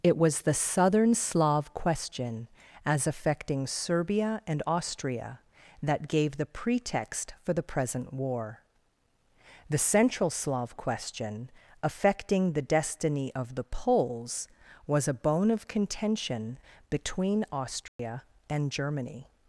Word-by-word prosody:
It 175 -1 +6
was 160 -2 +4
the 155 - +3
Southern 215 +9 +5
Slav 150 -9 +3
question 125 -8 -3 0.4
as 145 -2 +3
affecting 150 -2 -1
Serbia 205 - 0
and 155 -4 -1
Austria, 135 -7 -3 0.4
that 150 0 0
gave 150 -3 +1
the 150 - -1
pretext 240 +7 -2
for 175 - 0
the 170 -1 -1
present 130 -2 -3
war. 120 -5 -4 1.1
The 150 - +2
central 210 0 +5
Slav 130 -6 -2
question 110 +3 -5 0.3
affecting 195 +3 +2
the 150 - 0
destiny 145 -1 0
of 130 -1 -6
the 125 - -3
Poles 120 - 0 0.4
was 145 -2 +2
a 145 - +2
bone 155 - +3
of 225 -1 -1
contention 200 - -2 0.3
between 195 +7 0
Austria 120 -2 -6 0.3
and 150 -1 -1
Germany. 135 -1 -4
150 Hz, 115 wpm, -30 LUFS, 130-180 Hz, 1.1 s, It